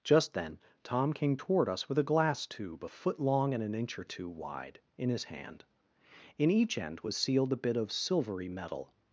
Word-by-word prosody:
Just 155 +1 +6
then 80 -2 -5 0.2
Tom 130 +5 +1
came 145 -2 +1
toward 175 - +2
us 95 0 -2
with 140 +2 +1
a - - +7
glass 155 0 +3
tube, 95 -8 -9
a - - -8
foot 185 -2 -3
long 135 -1 +3
and 115 -3 -1
an 105 0 -3
inch 115 -1 -4
or 90 - -8
two 90 0 -8
wide, 80 -2 -9 0.2
in 125 - -1
his 120 -2 -1
hand. - - -13 0.7
In 150 +3 +5
each 225 +3 +4
end 80 +2 -7
was 110 - -3
sealed 135 0 +3
a - - +1
bit 120 0 0
of 110 -3 -1
silvery 105 - 0
metal. 90 -2 -8
125 Hz, 210 wpm, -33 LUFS, 100-150 Hz, 0.7 s, a